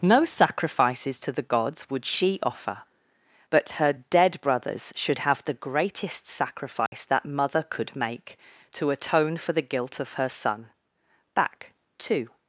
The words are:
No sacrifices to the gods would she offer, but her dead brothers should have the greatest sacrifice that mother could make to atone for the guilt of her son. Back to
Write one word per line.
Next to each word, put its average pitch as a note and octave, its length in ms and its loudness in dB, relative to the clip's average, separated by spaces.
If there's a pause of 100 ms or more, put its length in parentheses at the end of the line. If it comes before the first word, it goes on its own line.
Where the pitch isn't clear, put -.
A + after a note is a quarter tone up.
No A#3 220 6
sacrifices C3+ 920 2
to - 120 -4
the C3 120 -4
gods A#2+ 480 -2
would C3 140 -4
she F#3+ 360 0
offer, - 400 -4 (680)
but - 220 4
her C#3+ 240 2
dead E3 480 2
brothers - 520 -2
should - 260 -2
have C#3+ 260 0
the D3 80 -2
greatest D#3 760 -4
sacrifice - 800 -4
that - 180 2
mother C#3+ 400 0
could - 320 -6
make A#2+ 420 -6 (360)
to D3 180 -2
atone D#3 460 0
for D#3+ 160 -4
the D#3 80 2
guilt C3 400 -4
of B2+ 120 -6
her C3 160 -2
son. A2+ 380 -4 (680)
Back - 380 -2 (280)
to C3+ 360 -2 (140)